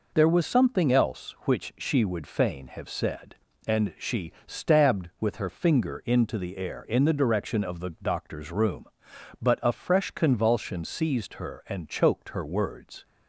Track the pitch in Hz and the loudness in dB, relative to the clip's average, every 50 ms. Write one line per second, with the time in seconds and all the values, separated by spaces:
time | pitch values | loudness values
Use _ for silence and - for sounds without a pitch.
0 | _ _ _ 156 156 165 170 175 170 - - 247 262 247 - 190 170 135 123 135 | _ _ _ 4 4 6 4 2 0 2 4 4 4 4 2 2 2 4 4 4
1 | 107 67 65 - - - - _ - - 127 98 - - - - - - - 131 | 4 2 -2 -10 -16 -18 -18 _ 0 0 0 0 -2 -12 -14 -12 -6 0 2 2
2 | 110 92 90 85 - - - - 131 107 78 67 67 - - 82 - - - - | 2 2 0 -4 -6 -6 -2 0 0 0 -2 -6 -12 -12 -12 -12 -12 -10 -6 -4
3 | 123 98 71 - - - - _ _ _ _ _ _ - 110 110 107 95 - - | -4 -4 -4 -6 -14 -20 -20 _ _ _ _ _ _ -2 0 0 0 -2 -4 -8
4 | - - - 104 87 80 - - - - - - - - 156 156 147 135 113 98 | -6 -4 -4 -4 -4 -6 -12 -16 -20 -14 -14 -10 2 4 6 6 6 6 4 0
5 | 87 85 _ _ 113 104 - - 104 90 - _ - 170 156 131 98 82 71 73 | -4 -10 _ _ -4 -4 -2 -2 -6 -6 -6 _ 2 4 4 4 2 0 -6 -6
6 | _ 117 120 123 117 117 - 101 90 87 92 92 92 87 - - - - 107 127 | _ 2 2 2 2 2 0 -4 -4 -4 -6 -6 -6 -6 -6 -10 -6 -2 0 2
7 | 139 156 156 139 143 120 113 104 - - - 107 101 90 90 82 87 92 80 _ | 2 2 2 2 2 2 2 0 0 -2 -2 -2 -2 -2 -4 -6 -6 -8 -8 _
8 | - 98 90 82 _ _ - 76 76 73 85 98 110 104 76 69 - - _ _ | -2 -2 -2 -2 _ _ -10 -10 -10 -6 -2 0 0 0 0 -4 -12 -20 _ _
9 | _ - - - - - - _ 117 123 120 - - 120 120 - - - 180 190 | _ -20 -20 -20 -20 -20 -16 _ 0 0 0 2 0 -2 -2 -2 -2 0 0 0
10 | - - _ - 165 147 127 101 110 110 120 113 - - 101 87 82 - - - | 0 -2 _ 0 2 2 2 2 4 2 2 0 -2 -6 -6 -6 -6 -8 -4 -4
11 | 156 160 139 120 101 - - - 87 73 65 - _ - 104 95 85 - - - | -2 0 0 -2 -4 -6 -10 -10 -10 -10 -10 -12 _ -8 -8 -8 -8 -8 -2 2
12 | - 156 - _ _ - - 92 80 73 85 104 101 - - 123 - _ - - | 2 2 2 _ _ -8 -8 -6 -6 -2 -2 -2 -2 -2 -4 -12 -18 _ -20 -20
13 | - _ _ _ _ | -20 _ _ _ _